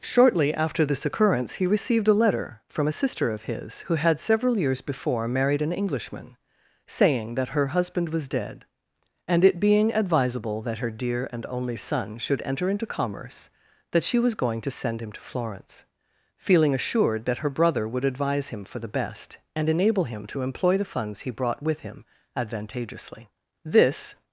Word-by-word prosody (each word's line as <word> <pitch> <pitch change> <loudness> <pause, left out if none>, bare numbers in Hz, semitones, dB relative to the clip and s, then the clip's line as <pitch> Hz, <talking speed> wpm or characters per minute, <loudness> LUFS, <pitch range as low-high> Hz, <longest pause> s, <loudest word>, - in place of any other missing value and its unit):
"Shortly 205 - +5
after 155 +1 +1
this 145 -2 -1
occurrence, 150 - +2
he 185 - +1
received 215 +2 +2
a 215 - +8
letter 205 - +1
from 150 -1 -1
a 155 - +1
sister 250 - 0
of 110 0 -6
his - - -7
who 170 - -1
had 160 0 +2
several 230 +2 +2
years 130 -8 0
before 125 -4 -3
married 135 +4 +1
an 155 +3 0
Englishman, 200 +2 -5 0.5
saying 125 - +2
that 130 -1 -1
her 145 0 +1
husband 180 +2 -1
was 155 -4 -3
dead, - - -5 0.6
and 175 0 +3
it 190 -2 +7
being 210 +2 +4
advisable 125 - 0
that 115 -1 -4
her 120 -1 -2
dear 120 +2 -3
and 115 -1 -7
only 125 -1 -4
son 110 0 -3
should 130 +4 -1
enter 135 +8 -1
into 205 +3 -1
commerce, 105 - -5 0.4
that 170 - +3
she 240 - +3
was 240 -1 +2
going 115 - -1
to 140 - -3
send 115 -3 -2
him 110 -2 -8
to - - -13
Florence, 115 -6 -8 0.5
feeling 160 -6 +4
assured 120 - +1
that 125 -1 -1
her 150 - -1
brother 160 -4 +2
would 125 +4 -3
advise 140 +1 -1
him 105 -4 -8
for 120 - -9
the 115 - -7
best, 105 - -5 0.2
and 155 0 -1
enable 185 +3 +3
him 110 -4 -8
to 135 - -5
employ 180 +9 +2
the 200 - -1
funds 105 - -5
he 130 - -5
brought 120 +2 -3
with 155 0 -1
him - - -12 0.3
advantageously. 115 0 -6 0.4
"This - - +4
140 Hz, 185 wpm, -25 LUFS, 120-180 Hz, 0.6 s, a